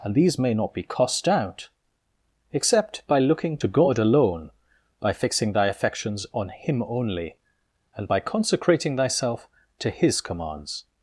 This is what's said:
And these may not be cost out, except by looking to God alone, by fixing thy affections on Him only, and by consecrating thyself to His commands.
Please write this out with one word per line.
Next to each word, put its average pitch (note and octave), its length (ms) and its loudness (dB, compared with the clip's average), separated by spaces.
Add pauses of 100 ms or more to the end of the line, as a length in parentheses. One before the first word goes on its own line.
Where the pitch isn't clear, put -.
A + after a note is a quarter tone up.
And G#2 120 -4
these D#3+ 240 4
may B2+ 140 2
not G#2+ 200 -2
be F2+ 100 -6
cost - 440 -2
out, C#3+ 420 -2 (800)
except - 560 0
by C#3+ 120 4
looking D#3 380 2
to - 100 0
God C3 320 4
alone, G#2+ 520 2 (500)
by G2+ 120 0
fixing A2 400 -2
thy G2+ 140 2
affections G2+ 680 -4
on G2+ 160 -4
Him B2+ 340 -4
only, G#2 540 -4 (580)
and G#2 120 -6
by G2 120 2
consecrating E3+ 800 0
thyself B2+ 500 -2 (320)
to A#2 100 -2
His B2 320 0
commands. D#2 640 -10 (180)